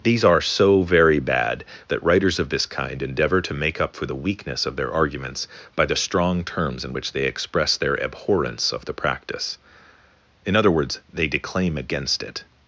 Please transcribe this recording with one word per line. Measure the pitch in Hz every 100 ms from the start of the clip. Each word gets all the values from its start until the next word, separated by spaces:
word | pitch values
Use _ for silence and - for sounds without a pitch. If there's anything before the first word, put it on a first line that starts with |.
These | 113 117
are | 104 85
so | - - 101 98
very | 87 87 80 76
bad | 64 64 58 60 - - -
that | 69
writers | 82 92 95 -
of | 71
this | 69
kind | - - 65 67
endeavor | 67 65 78 92
to | -
make | 71 78 -
up | 80
for | - 76
the |
weakness | 69 85 98 - 64
of | -
their | 67 65
arguments | 82 78 69 65 - - - -
by | -
the | 73
strong | 76 - 92 87 90
terms | 85 - 78 64
in | 65
which | 64 -
they | 71
express | 67 - - 82 78 -
their | 71
abhorrence | 69 67 - - 95 62 57 -
of | 62
the | -
practice; | - 76 64 - - - - _ - - _ _ _ _ _
in | -
other | 104 104
words, | 82 69 - _
they | 78 78
declaim | 73 - 92 92 73
against | 67 71 69 -
it. | - - - _